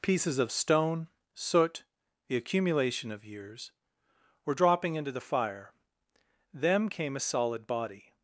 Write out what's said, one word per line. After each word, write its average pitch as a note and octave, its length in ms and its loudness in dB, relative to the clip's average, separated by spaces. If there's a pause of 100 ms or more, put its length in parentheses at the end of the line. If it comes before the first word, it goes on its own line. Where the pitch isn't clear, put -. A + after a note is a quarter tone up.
Pieces E3+ 380 0
of A#2+ 120 0
stone, D#3+ 580 0 (260)
soot, - 480 2 (440)
the C3 80 -2
accumulation C3+ 760 0
of G#2+ 120 -10
years, G#2 480 -14 (760)
were C#3+ 100 0
dropping F3 400 4
into D3 160 -4
the B2 100 -6
fire. G2+ 520 -2 (760)
Them F#3 380 0
came C#3+ 300 -4
a - 80 -6
solid A#2 420 -2
body. A2 460 -6 (100)